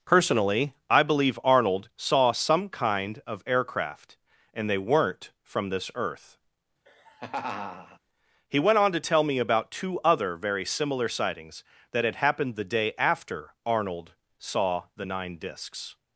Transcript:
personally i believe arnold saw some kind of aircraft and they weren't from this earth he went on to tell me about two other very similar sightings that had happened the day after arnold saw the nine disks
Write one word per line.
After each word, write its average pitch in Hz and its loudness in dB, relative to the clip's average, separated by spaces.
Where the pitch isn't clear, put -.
personally 123 4
i 135 6
believe 143 2
arnold 113 4
saw 131 2
some 170 0
kind 104 -2
of 107 -8
aircraft 113 -4
and 107 -4
they 101 2
weren't 107 0
from 101 -4
this 92 -4
earth 98 -8
he 139 -2
went 208 4
on 202 4
to 170 -4
tell 156 2
me 143 0
about 113 0
two 185 -6
other 113 2
very 98 -4
similar 135 -2
sightings 82 -6
that 117 0
had 113 -2
happened 139 0
the 104 -4
day 110 0
after 123 -2
arnold 98 -2
saw 92 -2
the 98 -8
nine 92 -6
disks - -12